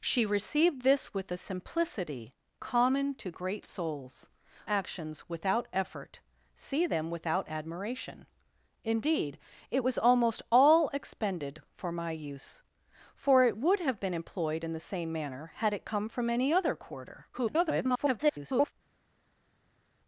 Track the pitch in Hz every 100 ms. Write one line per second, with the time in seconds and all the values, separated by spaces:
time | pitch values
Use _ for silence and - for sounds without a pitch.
0 | - 254 214 202 - 294 339 269 247 269
1 | - 196 - 180 - 185 - 330 330 -
2 | 170 131 113 _ _ _ - 240 254 269
3 | 277 269 185 160 180 208 - - 165 147
4 | 127 - - _ _ - - 208 185 -
5 | 156 151 - 165 190 220 - 190 185 151
6 | 139 - _ _ _ - - 277 339 165
7 | 160 165 165 170 - 156 156 170 208 254
8 | - - - _ _ _ _ _ 220 226
9 | 262 302 147 147 - - - 277 247 -
10 | 240 247 233 - - 240 285 330 330 277
11 | - - 208 180 143 147 _ - 180 170
12 | 170 160 147 139 - - _ _ _ -
13 | - _ - 262 254 214 294 403 320 220
14 | 190 175 170 - 156 160 160 160 - 185
15 | 165 160 147 131 160 - 220 202 - 214
16 | 220 - 233 240 262 339 330 - - 135
17 | - - - - 233 320 330 156 254 247
18 | 277 226 302 - 143 254 294 _ _ _
19 | _ _ _ _ _ _ _ _ _ _